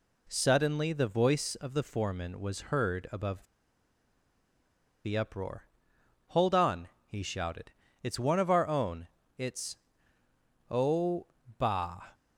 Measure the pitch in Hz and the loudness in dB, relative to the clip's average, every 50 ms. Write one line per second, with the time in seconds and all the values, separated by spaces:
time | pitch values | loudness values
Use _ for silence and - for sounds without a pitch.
0 | _ _ _ _ _ - - - - 139 127 139 151 147 151 151 151 160 165 143 | _ _ _ _ _ -8 -6 0 4 4 4 6 4 2 0 0 -2 -2 0 0
1 | 135 107 95 113 117 131 147 147 - - - - - 127 131 147 135 - - 117 | 0 0 4 4 4 4 4 2 0 -6 -8 -8 -10 -4 -2 -4 -4 -2 -2 -2
2 | 107 101 92 90 87 87 92 98 98 98 98 - - - 147 143 120 95 90 90 | 0 0 -2 -4 -6 -6 -6 -6 -4 -4 -6 -6 -6 -4 -2 0 0 0 -2 -4
3 | 87 - - 98 104 101 95 92 - _ _ _ _ _ _ _ _ _ _ _ | -6 -8 -8 -4 -4 -4 -4 -6 -10 _ _ _ _ _ _ _ _ _ _ _
4 | _ _ _ _ _ _ _ _ _ _ _ _ _ _ _ _ _ _ _ _ | _ _ _ _ _ _ _ _ _ _ _ _ _ _ _ _ _ _ _ _
5 | _ 104 104 107 110 - - 98 95 - - - - _ _ _ _ _ _ _ | _ -2 0 0 -2 -2 -6 -8 -6 -6 -8 -12 -16 _ _ _ _ _ _ _
6 | _ _ _ _ _ _ - 165 180 185 185 185 180 143 92 87 87 - _ _ | _ _ _ _ _ _ 2 2 4 6 4 4 4 4 2 -2 -8 -16 _ _
7 | _ _ - 104 92 - - 98 87 82 82 - - - _ _ _ _ _ _ | _ _ -8 -6 -6 -4 -4 -4 -4 -4 -4 -8 -14 -18 _ _ _ _ _ _
8 | - 123 - - 120 139 165 190 190 170 185 175 156 - 151 143 117 90 85 82 | -8 -6 -4 -2 0 2 2 2 4 4 4 4 4 2 0 0 0 0 -4 -8
9 | 87 - _ _ _ _ _ - 127 127 - - - - - _ _ _ _ _ | -12 -16 _ _ _ _ _ -6 -6 -6 -6 -6 -10 -10 -10 _ _ _ _ _
10 | _ _ _ _ _ _ _ _ _ _ _ _ _ _ - 123 131 143 160 170 | _ _ _ _ _ _ _ _ _ _ _ _ _ _ 0 2 2 2 2 2
11 | 175 175 175 175 - _ _ _ _ 120 110 _ 127 113 101 92 90 87 87 95 | 2 0 -2 -2 -6 _ _ _ _ -20 -4 _ 0 2 2 0 -2 -2 -6 -12
12 | - - - _ _ _ _ | -16 -20 -20 _ _ _ _